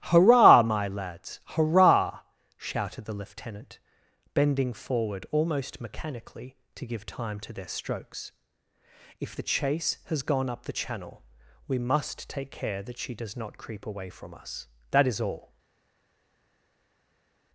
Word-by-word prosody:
"Hurrah, 185 - +10
my 105 -2 0
lads, 95 -3 -8
hurrah!" 160 +4 +5 0.4
shouted - - -5
the 110 - -6
lieutenant, 100 +1 -11 0.5
bending 135 -3 +2
forward 110 -6 -4
almost 150 -4 -1
mechanically 125 +2 -10 0.2
to 135 - -9
give 115 -3 -7
time 105 +2 -7
to 110 - -10
their 95 -4 -10
strokes. - - -7 0.9
"If - - -8
the - - -7
chase 150 +4 0
has 155 -5 -2
gone 130 -2 0
up 120 0 -7
the - - -6
channel, - - -7 0.4
we 130 - -1
must 130 +5 -2
take 135 -1 -7
care 100 -1 -5
that 120 +3 -12
she 125 - -6
does 110 -1 -9
not 110 -3 -8
creep 110 -2 -12
away 100 -3 -8
from - - -15
us, - - -10 0.2
that 140 -1 +5
is 120 -6 -1
all." - - -5
120 Hz, 135 wpm, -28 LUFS, 105-140 Hz, 0.9 s, Hurrah